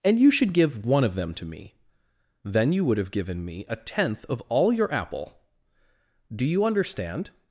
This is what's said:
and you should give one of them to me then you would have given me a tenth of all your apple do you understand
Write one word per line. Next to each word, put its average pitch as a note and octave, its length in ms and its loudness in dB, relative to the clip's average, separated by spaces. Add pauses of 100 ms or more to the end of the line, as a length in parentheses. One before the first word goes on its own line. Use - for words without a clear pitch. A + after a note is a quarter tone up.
and A3 160 4
you C#4 120 10
should G#3+ 220 2
give D3 320 2
one C3+ 180 4
of G2 120 0
them F2 200 -4
to - 100 -10
me D#2+ 300 -14 (680)
then A2 280 0
you F#3 140 0
would A#2 120 2
have F#2+ 140 -4
given F2+ 320 -6
me F2 240 -10
a A#2 80 -6
tenth - 500 -4
of A#2+ 240 -6
all D#3 220 2
your A3+ 220 -2
apple D#2+ 460 -8 (960)
do A2 120 -2
you F3 180 0
understand F3+ 680 -4 (200)